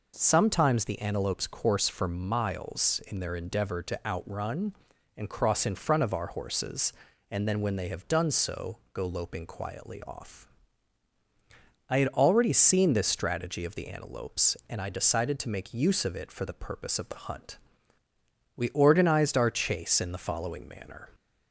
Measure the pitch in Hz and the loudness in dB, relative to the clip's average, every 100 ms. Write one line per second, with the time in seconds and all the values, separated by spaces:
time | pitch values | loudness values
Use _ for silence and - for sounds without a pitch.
0 | _ - - 160 214 180 143 117 - 104 | _ -2 4 6 6 6 6 4 0 -2
1 | 104 101 98 92 - - 117 101 - - | 0 2 2 0 -4 0 2 2 0 0
2 | 90 87 92 117 107 87 - - - - | -2 -2 -2 0 0 -4 -8 -4 -2 -2
3 | - 98 87 87 87 104 101 87 - - | -6 -6 -4 -4 -2 -2 0 -4 -4 -6
4 | 107 92 - 101 107 143 208 - _ _ | -4 -4 -4 -4 -4 -2 -4 -6 _ _
5 | _ - 104 - 113 107 110 95 - 156 | _ -10 -8 2 2 2 0 -2 2 2
6 | 117 90 87 - - - - - - - | 2 0 -4 -8 -6 -6 -6 -4 -6 -6
7 | - _ _ 101 104 104 101 98 90 90 | -20 _ _ -2 0 0 0 -2 -4 -6
8 | - 160 165 - - 87 90 - _ - | 0 2 2 0 -2 -4 -8 -10 _ -4
9 | 92 87 85 87 82 - - - - - | -4 -4 -6 -8 -10 -8 -10 -10 -14 -12
10 | - - - - - _ _ _ _ _ | -12 -12 -16 -20 -20 _ _ _ _ _
11 | _ _ _ _ _ - - _ _ 131 | _ _ _ _ _ -20 -20 _ _ 2
12 | 135 - 143 214 240 131 - 185 185 107 | 2 4 6 6 4 4 4 6 6 4
13 | - - 85 87 90 - 85 - - 95 | 2 -2 -2 -4 -6 -6 -6 -6 -10 -12
14 | - 58 - - - - - 110 98 95 | -12 -10 -8 0 0 0 -6 -6 -4 0
15 | - 117 120 139 120 101 - 117 160 190 | 2 2 0 -2 -2 -4 -4 0 2 2
16 | 92 90 82 - 95 - - - - - | -2 -4 -10 -6 -6 -6 -8 -8 -4 -4
17 | - - - - - - _ _ _ _ | -6 -10 -8 -10 -10 -20 _ _ _ _
18 | _ _ _ _ _ - 120 - 143 160 | _ _ _ _ _ -4 -2 6 6 8
19 | 175 156 151 131 120 - - 90 82 - | 6 6 4 4 2 0 -2 -4 0 -2
20 | 90 87 - 82 87 78 - - - - | 0 -4 -4 -4 -4 -8 -10 -16 -16 -16
21 | - _ _ _ _ | -18 _ _ _ _